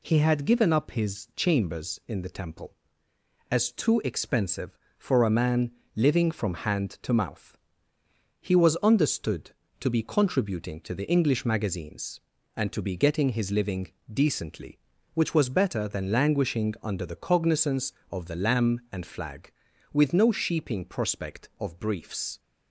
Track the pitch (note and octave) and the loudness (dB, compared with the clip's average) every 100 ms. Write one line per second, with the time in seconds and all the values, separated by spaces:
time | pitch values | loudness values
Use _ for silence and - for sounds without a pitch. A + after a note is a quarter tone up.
0 | - D#3 D#3 D3+ C#3+ A#3+ F#3+ D#3 - - | 2 2 4 2 2 2 4 2 0 -2
1 | G#2 G2 - - - D3+ F2+ E2 D#2 - | -2 -4 -14 -2 2 2 2 -4 -8 -12
2 | - G#2 F2+ - F2 - E2 _ _ _ | -6 -6 -4 -6 -8 -8 -14 _ _ _
3 | _ _ _ _ _ B2 - - - A#3 | _ _ _ _ _ -2 -2 -2 0 2
4 | A#2+ - - B2+ G2 - F2+ _ _ _ | 0 -6 -2 -2 0 -4 -8 _ _ _
5 | - B2+ A2+ A2+ B2 B2 A#2+ _ _ - | 0 4 4 4 2 0 -2 _ _ 0
6 | C3 E3 E3+ - G2 F2 A2 G2+ G2 - | 2 4 0 0 -4 -2 -2 -2 -2 -6
7 | - A#2 F2 - - _ _ _ _ _ | 0 0 0 -8 -20 _ _ _ _ _
8 | _ _ _ _ - F3+ E3+ D3+ G#3 A3 | _ _ _ _ 2 6 6 4 4 4
9 | D#3 - - F2 - _ _ _ C3 A#2 | 4 0 -4 -4 -8 _ _ _ 0 0
10 | - - G3+ - G2+ F2 - D#2 - F2 | 0 0 2 2 -2 -6 -6 -10 -8 -6
11 | G2+ F3 D#3 B2+ A#2+ A2 G2+ F2+ D2+ D2+ | 0 2 2 0 0 0 -2 -4 -8 -12
12 | - - _ _ _ - G#2 - F#2+ F2+ | -14 -14 _ _ _ -4 -4 -2 -4 2
13 | C#3+ D3+ C#3 A2+ F#2+ G2+ G2 F#2+ F#2 _ | 2 2 0 0 0 0 0 -4 -6 _
14 | - A2 D3 - D#2 - C#2 - _ _ | -8 0 0 0 -8 -10 -14 -16 _ _
15 | _ - D3+ D#3+ B2+ C#3+ G3 A2+ G#2 G2 | _ -2 2 2 2 0 0 0 -2 -2
16 | F#2+ A2+ D3+ C#3+ C3 A#2 G#2+ G#2+ G#2+ F#2+ | 0 2 2 2 0 0 -2 -4 -6 -4
17 | F2 E2+ - F3 E3 D#3 D3 C3+ - _ | -6 -8 0 2 2 0 0 -2 -4 _
18 | _ F#2 E2+ E2+ G#2 B2 A#2+ A#2+ _ F#2+ | _ -8 -6 -2 0 2 2 0 _ -10
19 | F2 - D#2 C#2+ - _ _ _ _ D3 | -10 -8 -8 -10 -18 _ _ _ _ 0
20 | C#3+ F3 A#3 - - E3 - G2+ F2 - | 2 4 2 2 -2 -4 -2 -4 -4 -4
21 | A2 - D#2 - - _ G2+ E2 G#2+ F#2+ | -4 -4 -10 -12 -20 _ -10 -4 -4 -4
22 | - - - - _ _ _ | -6 -10 -10 -12 _ _ _